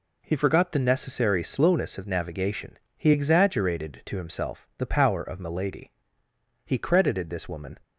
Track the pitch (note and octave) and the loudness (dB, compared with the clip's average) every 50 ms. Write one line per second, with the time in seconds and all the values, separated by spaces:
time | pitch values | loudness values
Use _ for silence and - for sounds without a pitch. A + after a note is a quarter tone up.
0 | _ _ _ _ _ _ D#3 C3+ - C3+ D3 E3 F3+ - - C#3 B2+ B2 C3 B2+ | _ _ _ _ _ _ 0 2 4 4 4 4 2 2 0 0 2 2 0 0
1 | - - - - B2 G#2 G2+ F2 E2 - - - C#3+ F3 F3+ C3 E2 - - - | 0 -4 0 0 2 2 2 0 -2 -4 0 2 2 4 4 2 -2 -4 -6 -8
2 | F#2 G#2 F#2+ F2+ E2+ F2 E2+ F#2+ F#2 G2+ G#2 - - - - _ _ _ _ _ | -4 -2 -2 -2 -2 -4 -4 -2 -2 -2 -2 -6 -10 -12 -16 _ _ _ _ _
3 | - D#3 D3+ D3 C#3+ C#3 D#3+ F3 G3 G3 - A#2+ F#2+ F2+ F2 D#2+ D#2 D2+ C#2 - | 2 2 2 4 2 2 4 4 4 4 2 0 0 0 0 -2 -4 -8 -10 -14
4 | - - G#2 F#2+ F2 E2 - - E2 C2 A1+ - _ _ _ - C3 - - D3 | -8 -6 -6 -4 -4 -6 -4 -4 -4 -4 -6 -10 _ _ _ -6 -4 0 2 2
5 | C#3 B2 G2 E2+ - - F2+ F#2 F#2 F2 E2+ F#2 G2 G2 E2+ - - _ _ _ | 2 2 2 0 -4 -6 -8 -8 -6 -6 -4 -2 -4 -4 -6 -8 -16 _ _ _
6 | _ _ _ _ _ _ _ _ _ _ _ _ _ - C3+ A#2 - - F3 F#3 | _ _ _ _ _ _ _ _ _ _ _ _ _ -4 -2 -2 0 2 2 4
7 | F#3 D#3+ G#2 F#2+ E2+ E2 F2 E2 - - F2 D2+ D2 C#2 D2 - _ _ _ | 4 2 0 -2 -4 -4 -6 -8 -6 -8 -8 -8 -8 -12 -12 -16 _ _ _